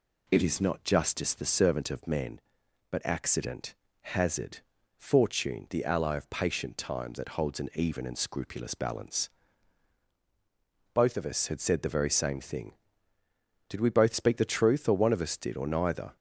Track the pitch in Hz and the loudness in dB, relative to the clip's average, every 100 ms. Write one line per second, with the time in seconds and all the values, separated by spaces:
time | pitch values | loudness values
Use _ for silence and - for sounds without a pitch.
0 | _ _ _ 95 87 - 95 - - 92 | _ _ _ 2 2 2 0 0 2 2
1 | 78 - 69 - - - 95 73 67 67 | 2 -4 -6 -4 -4 4 4 4 -4 -6
2 | - 76 62 55 _ _ _ _ _ 90 | -2 -2 -2 -10 _ _ _ _ _ -6
3 | - 82 - - 60 64 - - _ _ | -2 -2 -2 -2 -4 -8 -12 -16 _ _
4 | - 95 87 - 50 - _ _ _ _ | -6 0 0 0 -8 -12 _ _ _ _
5 | - 143 110 - - 57 - 82 - 82 | 4 4 4 0 -4 -6 -6 -6 0 0
6 | 78 73 - - 87 - 64 57 - 65 | 0 -2 -6 -4 -2 -2 -8 -8 -6 -6
7 | 60 60 - - 76 - 69 - 85 69 | -6 -8 -8 -2 -4 -4 -8 -2 -2 -2
8 | 64 62 - 69 64 - 58 - 62 55 | -6 -6 -6 -6 -8 -10 -10 -6 -4 -6
9 | 50 - - _ _ _ _ _ _ _ | -6 -6 -6 _ _ _ _ _ _ _
10 | _ _ _ _ _ _ _ _ _ 120 | _ _ _ _ _ _ _ _ _ 2
11 | 123 - 73 - - 73 - 80 71 73 | 4 2 -4 -4 -4 -2 0 2 2 0
12 | 71 - 73 69 - 69 52 _ _ _ | 2 2 0 -4 -6 -8 -8 _ _ _
13 | _ _ _ _ _ _ _ 98 120 117 | _ _ _ _ _ _ _ 0 4 6
14 | 113 - 120 113 113 - 113 143 - 95 | 6 4 2 2 0 4 4 4 2 4
15 | 110 107 80 - - 57 71 80 87 - | 4 2 -2 -4 -6 -4 -2 0 0 -2
16 | 50 _ | -8 _